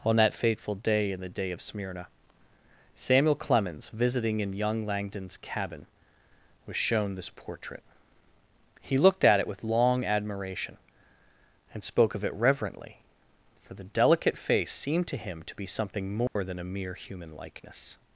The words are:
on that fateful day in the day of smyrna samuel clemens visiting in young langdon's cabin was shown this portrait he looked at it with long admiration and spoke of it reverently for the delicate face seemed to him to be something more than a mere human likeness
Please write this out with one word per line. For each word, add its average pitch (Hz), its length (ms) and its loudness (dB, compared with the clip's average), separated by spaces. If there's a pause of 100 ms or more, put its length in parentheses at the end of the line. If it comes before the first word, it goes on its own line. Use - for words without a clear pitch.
on 113 120 4
that 110 200 4
fateful 113 380 0
day 104 380 0
in 92 100 -6
the 90 80 -6
day 95 220 -4
of 85 100 -6
smyrna 92 460 -8 (880)
samuel 143 400 4
clemens 101 580 0
visiting 113 460 0
in 98 160 -2
young 107 280 -2
langdon's 101 540 -4
cabin 82 480 -6 (840)
was 101 80 -10
shown 104 380 0
this 92 160 -4
portrait - 540 -12 (1000)
he - 160 0
looked 175 260 6
at 107 160 8
it - 80 0
with 98 160 -8
long 120 400 2
admiration 101 760 -2 (960)
and 104 120 -8
spoke - 320 4
of 95 80 -2
it 90 100 -2
reverently 113 640 0 (680)
for - 120 -14
the 104 80 -12
delicate 131 560 4
face 104 320 0
seemed 170 340 0
to 143 120 -4
him 87 280 -8
to - 80 -12
be 98 140 -6
something 101 500 -2
more 113 260 0
than 92 140 -4
a 87 60 -6
mere 92 320 -4
human 85 420 -12
likeness - 600 -12 (180)